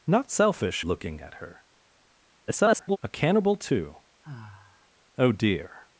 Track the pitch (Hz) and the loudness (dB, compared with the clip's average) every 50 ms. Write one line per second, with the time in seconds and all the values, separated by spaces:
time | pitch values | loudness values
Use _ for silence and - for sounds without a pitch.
0 | _ - 180 240 269 - - - 202 214 - - - 92 - - - 82 87 - | _ 2 2 2 2 0 0 2 2 2 2 0 -2 -2 -2 -4 -2 -2 -4 -4
1 | - 85 78 76 - 78 - - - 85 87 - _ _ _ _ _ _ _ _ | -4 -10 -10 -10 -14 -16 -16 -16 -16 -18 -18 -20 _ _ _ _ _ _ _ _
2 | _ _ _ _ _ _ _ _ _ - - - 196 226 214 - - - 196 - | _ _ _ _ _ _ _ _ _ -8 0 2 4 4 4 2 0 -4 -4 -4
3 | - 117 - - 147 156 196 220 190 202 208 196 - - 143 101 80 73 73 - | -4 -10 -2 0 2 4 4 4 2 2 -2 -2 -2 -2 -2 -2 -2 -6 -12 -20
4 | _ _ _ _ _ 156 139 117 110 107 101 - - _ _ _ _ _ _ _ | _ _ _ _ _ -18 -16 -16 -16 -18 -20 -20 -20 _ _ _ _ _ _ _
5 | _ _ _ - 127 127 110 95 113 107 92 73 82 92 - - - _ _ | _ _ _ 2 2 2 4 2 2 2 2 0 -4 -10 -16 -20 -20 _ _